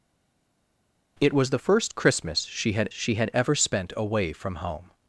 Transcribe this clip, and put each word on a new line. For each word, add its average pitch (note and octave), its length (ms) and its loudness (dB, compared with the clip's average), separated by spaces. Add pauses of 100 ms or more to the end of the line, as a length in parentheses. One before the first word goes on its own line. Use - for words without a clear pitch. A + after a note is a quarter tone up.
(1200)
It C#3+ 140 4
was C3 160 2
the C3+ 80 0
first G3+ 400 2
Christmas - 500 0
she - 280 -2
had G#2 160 0
she - 260 -2
had G#2+ 180 0
ever B2+ 220 2
spent - 400 -2
away G#2 380 0
from F#2 220 -8
home. E2+ 360 -8 (180)